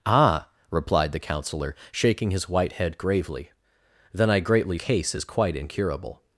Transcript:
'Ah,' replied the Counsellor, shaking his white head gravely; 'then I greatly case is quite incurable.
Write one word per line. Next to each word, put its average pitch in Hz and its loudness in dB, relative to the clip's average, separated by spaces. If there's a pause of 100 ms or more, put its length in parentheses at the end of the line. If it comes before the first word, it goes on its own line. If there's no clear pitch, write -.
'Ah,' 101 4 (220)
replied 78 0
the 78 -4
Counsellor, 76 -6 (160)
shaking 110 0
his 95 -4
white 90 2
head 85 -4
gravely; 90 -2 (640)
'then 107 2
I 101 4
greatly 95 2
case 87 -2
is - -8
quite 95 -2
incurable. 71 -6 (160)